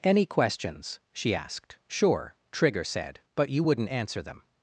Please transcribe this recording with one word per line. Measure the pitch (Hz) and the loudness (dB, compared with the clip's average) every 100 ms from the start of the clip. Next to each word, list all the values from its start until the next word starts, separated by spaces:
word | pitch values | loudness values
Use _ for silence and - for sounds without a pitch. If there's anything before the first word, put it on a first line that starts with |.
"Any | 185 202 | 6 4
questions?" | 190 - 117 - 95 76 - - _ | 4 2 2 0 -8 -8 -14 -16 _
she | - 123 | -4 -2
asked. | 90 71 - _ - _ | -2 -4 -14 _ -20 _
"Sure," | - 196 92 113 _ _ | 2 2 2 -4 _ _
Trigger | - 156 101 | 2 2 2
said. | 80 - 73 - _ - | -4 -6 -6 -12 _ -2
"But | 135 | 0
you | 139 | 2
wouldn't | 160 131 107 | 2 2 0
answer | 131 107 101 | -4 -4 -6
them." | 76 - _ _ | -10 -14 _ _